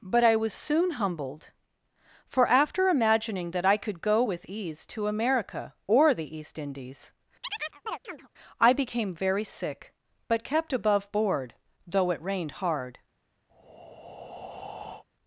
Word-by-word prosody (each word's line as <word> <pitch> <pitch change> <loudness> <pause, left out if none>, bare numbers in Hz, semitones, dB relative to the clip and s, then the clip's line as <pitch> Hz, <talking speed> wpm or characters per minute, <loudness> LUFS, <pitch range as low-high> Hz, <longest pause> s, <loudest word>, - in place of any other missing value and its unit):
But 240 +5 +3
I 225 -1 +7
was 220 0 0
soon 325 - +1
humbled; 165 - -4 0.7
for 250 -1 +3
after 300 +9 +4
imagining 220 - +2
that 180 +1 0
I 200 +2 +6
could 200 -5 -7
go 215 +2 +3
with 185 -8 -2
ease 180 -6 -7
to 210 -2 -4
America 225 +2 -1
or 280 +8 +7
the 160 - -7
East 155 +1 -11
Indies, 140 -2 -10 1.5
I 235 +2 +9
became 235 -7 -2
very 190 +4 0
sick, - - -8 0.4
but 230 0 +1
kept 315 0 -1
above 205 -4 +1
board, 190 - -1 0.3
though 180 0 +1
it 160 - -7
rained 185 -4 -4
hard. 140 -8 -3
205 Hz, 125 wpm, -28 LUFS, 170-235 Hz, 1.5 s, I